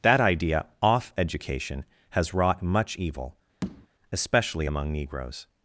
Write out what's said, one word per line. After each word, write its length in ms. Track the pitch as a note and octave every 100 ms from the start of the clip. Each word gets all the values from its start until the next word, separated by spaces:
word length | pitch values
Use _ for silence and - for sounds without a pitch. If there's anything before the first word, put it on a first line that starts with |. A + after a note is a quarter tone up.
That 180 | A#2 C3+
idea 460 | A2 E2+ E2+ D#2 - _
off 320 | G#2+ B2 - -
education 680 | F2 - - C2+ - C2+ - _ _
has 220 | F#2 E2+
wrought 300 | F#2 F2+ F2+
much 340 | F2 G2 A2 -
evil, 380 | F2 C#2 B1+ _ _ _ - - - _ _
especially 540 | - - B2 - D#2+
among 280 | D2+ D2 D2
Negroes. 560 | D2+ C#2+ C#2 B1+ - - _